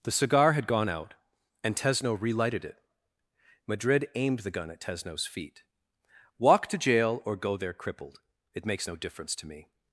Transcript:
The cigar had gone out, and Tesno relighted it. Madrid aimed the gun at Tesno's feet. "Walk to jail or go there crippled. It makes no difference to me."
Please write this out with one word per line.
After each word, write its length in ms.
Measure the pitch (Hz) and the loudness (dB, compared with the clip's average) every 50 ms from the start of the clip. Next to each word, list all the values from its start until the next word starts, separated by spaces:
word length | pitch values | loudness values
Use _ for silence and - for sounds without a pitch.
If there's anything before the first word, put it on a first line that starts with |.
| - | -4
The 220 | 120 - - 143 | -2 0 0 2
cigar 280 | 117 143 139 147 160 151 | 4 6 6 6 6 4
had 120 | 147 120 | 2 0
gone 240 | - 120 110 107 101 | 2 2 2 2 0
out, 240 | 85 80 78 - - _ _ _ _ _ _ _ _ _ - | -2 -4 -6 -10 -16 _ _ _ _ _ _ _ _ _ -4
and 120 | 113 104 | -2 -2
Tesno 440 | - - 135 131 - 135 123 110 95 | 0 0 0 0 0 0 -2 -2 0
relighted 460 | 104 117 113 113 113 117 117 92 - | -2 -2 0 0 0 0 -2 -4 -6
it. 140 | - - _ _ _ _ _ _ _ _ _ _ _ _ _ _ _ _ _ _ | -8 -14 _ _ _ _ _ _ _ _ _ _ _ _ _ _ _ _ _ _
Madrid 420 | - 107 101 107 123 139 143 143 - - | -6 -6 -2 2 2 2 2 0 -2 -4
aimed 240 | 123 131 135 131 117 | -2 0 0 0 -2
the 180 | 98 98 87 | -4 -6 -6
gun 140 | 92 82 80 | -6 -8 -8
at 100 | 82 - | -12 -10
Tesno's 460 | - - 90 85 - 90 80 76 - | -8 -8 -8 -8 -8 -10 -8 -8 -8
feet. 340 | - - 95 78 73 _ - _ _ _ _ _ _ _ _ _ _ _ - - _ _ _ | -8 -8 -10 -10 -10 _ -20 _ _ _ _ _ _ _ _ _ _ _ -20 -20 _ _ _
"Walk 260 | 117 139 180 208 - - | 8 8 8 8 6 -2
to 80 | - | -4
jail 440 | 180 - 135 120 113 113 113 113 123 - | 0 2 4 4 6 4 2 0 -2 -4
or 120 | 107 104 | -6 -6
go 200 | 92 - 101 101 | -2 -2 -2 -2
there 180 | 95 95 90 87 | -2 -4 -6 -6
crippled. 460 | - - 101 87 - 71 69 - - _ _ _ _ _ _ _ | -6 -8 -10 -8 -8 -14 -16 -18 -20 _ _ _ _ _ _ _
It 100 | - - | -8 -4
makes 240 | 107 101 - - | -4 -4 -4 -4
no 80 | 98 85 | -8 -8
difference 400 | 80 - 87 - - 78 - - | -8 -10 -10 -10 -10 -10 -10 -10
to 120 | - - | -10 -10
me." 200 | 78 76 76 78 _ _ _ _ _ | -14 -16 -16 -20 _ _ _ _ _